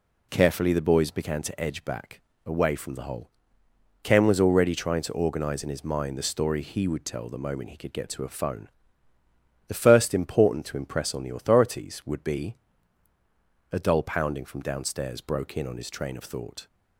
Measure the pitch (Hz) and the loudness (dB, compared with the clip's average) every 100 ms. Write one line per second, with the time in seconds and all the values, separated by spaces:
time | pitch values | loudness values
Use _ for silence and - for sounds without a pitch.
0 | _ _ _ - 90 - 90 85 80 82 | _ _ _ 4 4 4 0 2 4 4
1 | 78 - 82 76 - - 80 71 - 60 | 4 -4 -6 -6 -6 -6 -6 -6 -10 -10
2 | - - _ _ - 82 82 73 - 65 | -12 -20 _ _ -6 0 0 0 -8 -10
3 | 62 62 - _ _ _ _ _ _ _ | -10 -10 -12 _ _ _ _ _ _ _
4 | - 107 107 95 92 90 90 85 85 85 | 4 6 6 6 6 6 4 0 -2 -4
5 | 76 - 82 78 76 71 73 69 78 73 | -4 -2 -2 0 -4 -4 -6 -8 -4 -4
6 | 71 67 - - 78 76 73 104 92 78 | -4 -4 -6 -2 0 0 -4 -2 -2 -2
7 | - 60 58 64 71 69 60 - 71 - | -6 -10 -8 -8 -6 -6 -8 -12 -10 -8
8 | 57 - 67 - 76 58 52 _ _ _ | -8 -8 -8 -4 -6 -6 -14 _ _ _
9 | _ _ _ _ _ _ _ 104 120 117 | _ _ _ _ _ _ _ 4 8 8
10 | - 92 87 - 107 67 - 69 67 80 | 8 -2 0 4 4 4 -6 -8 -4 -4
11 | 76 69 65 62 - 117 113 - 50 - | -4 -6 -8 -6 4 6 6 -2 -12 -14
12 | - 73 78 71 82 - _ _ _ _ | -8 -6 -4 -4 -6 -12 _ _ _ _
13 | _ _ _ _ _ _ _ 90 95 80 | _ _ _ _ _ _ _ -2 2 2
14 | - 80 76 69 65 69 76 69 - - | 2 -2 -2 -4 -8 -8 -6 -6 -6 -6
15 | 67 62 - 73 69 82 67 60 60 - | -8 -8 -6 -4 -4 -8 -8 -8 -12 -8
16 | 69 64 - 65 58 - - _ _ | -8 -8 -10 -10 -10 -16 -20 _ _